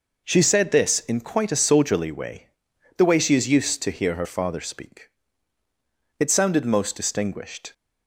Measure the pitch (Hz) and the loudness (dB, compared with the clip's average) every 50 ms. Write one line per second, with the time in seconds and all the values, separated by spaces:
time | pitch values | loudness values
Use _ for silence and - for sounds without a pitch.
0 | _ _ _ _ _ - - 180 170 - - 202 196 - - 147 104 - - - | _ _ _ _ _ 2 2 4 4 4 2 2 2 4 2 2 2 2 -2 -4
1 | - - 117 117 - - - - - - 151 - - - 147 151 147 - 101 85 | -2 -4 -4 -4 -4 -4 -4 -4 -2 -2 -2 -2 2 4 4 4 4 4 0 -2
2 | 82 80 73 69 64 58 58 - _ _ _ _ _ _ _ _ _ _ _ - | -2 -6 -8 -10 -10 -12 -12 -16 _ _ _ _ _ _ _ _ _ _ _ 2
3 | 185 175 170 160 - - 147 131 110 123 143 139 - - - - - 101 85 - | 4 4 4 2 4 2 2 2 4 4 2 2 2 0 -6 -4 -4 -6 -4 -2
4 | 98 90 85 85 87 - - - 92 90 82 78 - - - - - - _ - | -2 -2 -2 -2 -6 -6 -4 -4 -4 -4 -4 -6 -10 -12 -14 -14 -18 -18 _ -20
5 | - _ _ _ _ _ _ _ _ _ _ _ _ _ _ _ _ _ _ _ | -20 _ _ _ _ _ _ _ _ _ _ _ _ _ _ _ _ _ _ _
6 | _ _ _ _ 151 143 - 196 196 196 170 156 123 120 110 104 98 - - - | _ _ _ _ -2 0 2 0 2 2 0 0 0 2 0 0 0 -2 -8 -6
7 | - - - 104 104 101 90 - - - - - - - _ _ _ _ _ _ | -8 -6 -4 -2 -4 -4 -6 -8 -14 -14 -16 -18 -18 -20 _ _ _ _ _ _
8 | _ | _